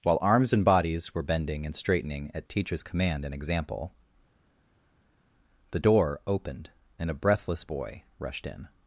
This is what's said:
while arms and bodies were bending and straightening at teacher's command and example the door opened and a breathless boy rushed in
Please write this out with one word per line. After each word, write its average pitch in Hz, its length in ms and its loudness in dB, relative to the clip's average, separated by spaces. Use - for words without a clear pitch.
while 85 160 4
arms 120 320 4
and 104 140 4
bodies 82 480 2
were 85 80 -4
bending 76 420 -2
and 76 120 -6
straightening 73 580 -2
at 80 160 -10
teacher's 90 320 -4
command 85 420 -2
and 71 120 -6
example 76 580 -4
the - 100 -4
door 87 480 4
opened 82 460 -6
and 85 100 -2
a 71 100 -6
breathless 98 440 0
boy 67 420 -8
rushed - 260 -8
in 52 220 -12